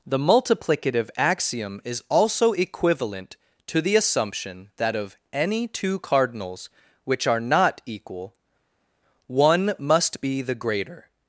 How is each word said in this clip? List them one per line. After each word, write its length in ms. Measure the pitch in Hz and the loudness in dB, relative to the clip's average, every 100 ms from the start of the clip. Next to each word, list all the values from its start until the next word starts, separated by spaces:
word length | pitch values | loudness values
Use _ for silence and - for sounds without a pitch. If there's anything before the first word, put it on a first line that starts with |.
The 120 | - 135 | -2 0
multiplicative 920 | 147 233 - 226 - 147 135 120 110 | 6 4 4 -2 2 0 2 0 -2
axiom 640 | - 147 180 - 120 104 98 | 0 0 0 -4 -4 -6 -8
is 200 | 120 120 _ | -8 -10 _
also 440 | 156 220 - 233 | 2 2 2 2
equivalent 840 | 180 180 - 170 160 117 98 95 - _ _ - | 2 -4 0 0 0 -4 -8 -14 -20 _ _ -4
to 140 | 165 | -2
the 140 | 160 | 2
assumption 760 | 208 214 135 104 - 98 92 98 - | 2 2 0 -2 -6 -10 -14 -18 -4
that 180 | 113 | -2
of 200 | 107 101 - _ | -2 -6 -12 _
any 360 | 139 170 220 233 | -4 -2 -2 -4
two 320 | - 190 190 | -4 -4 -4
cardinals 720 | - 139 127 117 92 92 - _ _ _ | 0 2 2 -2 -10 -10 -16 _ _ _
which 240 | - 131 135 | -4 -2 0
are 120 | 117 | 0
not 420 | 117 160 185 - | 2 2 2 0
equal, 500 | - 107 - 92 95 _ _ _ _ _ _ _ _ _ - | -12 -12 -10 -12 -12 _ _ _ _ _ _ _ _ _ -4
one 480 | 127 151 175 196 - | 4 6 6 2 -4
must 440 | 143 165 - - | 2 2 2 -4
be 220 | 139 135 | -4 -2
the 120 | 127 | -4
greater. 540 | 120 117 104 90 87 _ _ | -2 -2 -2 -4 -10 _ _